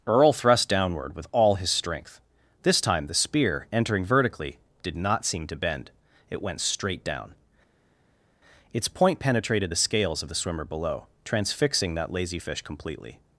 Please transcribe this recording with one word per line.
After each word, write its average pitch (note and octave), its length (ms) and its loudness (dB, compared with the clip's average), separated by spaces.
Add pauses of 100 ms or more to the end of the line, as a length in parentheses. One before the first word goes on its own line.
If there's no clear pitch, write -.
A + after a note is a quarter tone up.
Earl C3+ 260 8
thrust A#2+ 340 4
downward F2 480 0
with D#2+ 160 -10
all G#2+ 240 6
his F2+ 140 -6
strength. - 500 -4 (440)
This F#3 180 2
time D#2+ 260 0
the D2+ 60 -10
spear, G#2 580 0
entering G#2+ 320 0
vertically, G#2 540 0 (240)
did E2+ 140 -8
not G2 300 0
seem E2 220 -4
to E2 80 -8
bend. D2+ 360 -4 (380)
It - 120 -8
went F#2 180 -6
straight - 440 -4
down. B1+ 320 -8 (1400)
Its A2+ 160 -4
point F#3 320 2
penetrated A2 520 0
the D#2+ 60 -6
scales F#2+ 460 0
of D#2 80 -10
the E2 60 -8
swimmer E2 300 -4
below, D#2 420 -4 (180)
transfixing G#2 680 0
that E2 160 -4
lazy F2+ 280 -4
fish D2+ 240 -6
completely. - 580 -12 (200)